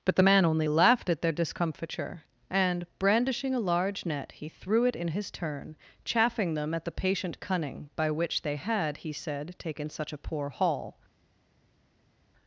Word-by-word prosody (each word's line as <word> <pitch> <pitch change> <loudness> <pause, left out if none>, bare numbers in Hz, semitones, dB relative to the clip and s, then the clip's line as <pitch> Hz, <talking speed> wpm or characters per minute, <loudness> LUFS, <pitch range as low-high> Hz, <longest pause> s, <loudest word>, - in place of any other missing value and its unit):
"But 185 - +2
the 185 - +7
man 195 -1 +8
only 160 -1 +2
laughed 175 +9 +6
at 170 -2 0
their 165 - +3
discomfiture 165 0 -3 0.3
and, 180 -2 +2
brandishing 245 +6 +2
a 235 -4 0
large 185 +3 0
net, 150 -5 -4
he 150 - -10
threw 220 +9 +1
it 250 - +2
in 170 - -3
his 190 +5 -3
turn, 155 -2 -6 0.3
chaffing 225 -6 +2
them 155 +1 -2
at 165 - -4
the 170 - -3
patient 185 -2 -2
cunning 160 -6 -4
by 155 -1 +1
which 165 +2 0
they 145 -2 -2
had, 160 -4 -1
he 155 - -6
said, 150 +3 -6
taken 155 -2 -6
such 155 0 -6
a 150 - -8
poor 145 -1 -4
haul. - - -1
170 Hz, 175 wpm, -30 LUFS, 155-195 Hz, 0.3 s, man